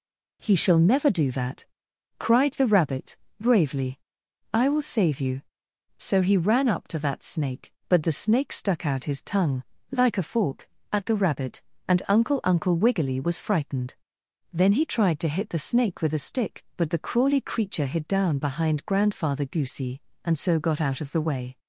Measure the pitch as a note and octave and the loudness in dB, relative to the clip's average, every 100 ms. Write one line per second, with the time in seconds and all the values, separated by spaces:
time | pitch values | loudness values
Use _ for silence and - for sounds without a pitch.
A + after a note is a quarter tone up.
0 | _ _ _ _ - F#3+ - E3 E3+ C4+ | _ _ _ _ 0 2 4 4 4 4
1 | C#4+ F3 C#3 B2+ B2 - - _ _ _ | 2 0 -2 -2 -4 -6 -16 _ _ _
2 | _ _ - A#3 C#4 - B3+ G3+ D#3 C3+ | _ _ 2 2 2 0 2 2 2 -4
3 | - - - _ A3+ A3+ D3 C#3 C3 C3 | -8 -20 -20 _ 2 2 2 -2 -4 -8
4 | _ _ _ _ _ A3+ C4 D4+ C#4+ A#3 | _ _ _ _ _ 0 0 0 -2 0
5 | F3 C#3 C3 C3+ _ _ _ _ _ _ | 0 0 -4 -4 _ _ _ _ _ _
6 | - F#3+ F#3 G3 E3+ B3 C4+ F3+ _ D#3 | -2 0 2 2 2 2 2 -2 _ -4
7 | C#3+ - - - C#3 B2+ - _ _ F3 | -2 -4 -6 -4 -4 -4 -12 _ _ 2
8 | D#3 D3 - A#3 C#4+ - - E3+ D#3 C3+ | 2 -2 0 0 0 -4 -2 -2 -2 -2
9 | D3+ C#3 - G3+ E3 C3 - - _ B3+ | -2 -6 -2 0 0 -2 -6 -20 _ 0
10 | B3 - - A#3 E3 - - _ _ G#3 | 0 0 -2 -2 -2 -4 -18 _ _ -4
11 | G3 G#3+ F#3 C#3+ C3 - - - - F3+ | -2 0 0 0 -6 -8 -20 -18 0 0
12 | - G#3+ A3+ C#4+ - F3 F#3 E3+ A3 A3+ | 4 2 2 0 2 0 2 2 2 2
13 | C3+ C3 D#3 - - F3+ - C3 B2+ - | -2 -2 -2 -4 -2 -2 0 -4 -6 -10
14 | _ _ _ _ _ E3 F#3+ G#3 D#4+ - | _ _ _ _ _ 0 2 2 0 2
15 | G3 D#3 D#3 D#3 F#3 E3 - A#3+ A#3 - | 2 2 -2 -2 -4 -4 0 0 0 -2
16 | D#3 D3+ - - A3 - _ - D#3+ E3+ | -2 -2 -2 -4 -4 -6 _ -6 -2 -2
17 | - A#3+ C4+ C#4 - - G#3 - C#3 D#3 | -2 0 2 0 -2 -4 -4 -2 -2 -2
18 | D#3 G3 F#3+ C#3 C#3+ C#3 D#3+ D3+ - G3 | -2 0 2 0 -2 0 0 0 0 0
19 | G#3 - D3+ C3+ C#3 E3 C3+ - B2+ C3 | 0 0 -2 -2 -2 -2 -2 -4 -4 -6
20 | _ _ - E3 - E3 E3 D3+ C#3+ C3 | _ _ -2 0 2 0 0 0 -2 -2
21 | C#3 E3 D3+ C3 B2 - | -4 -2 -2 -4 -6 -12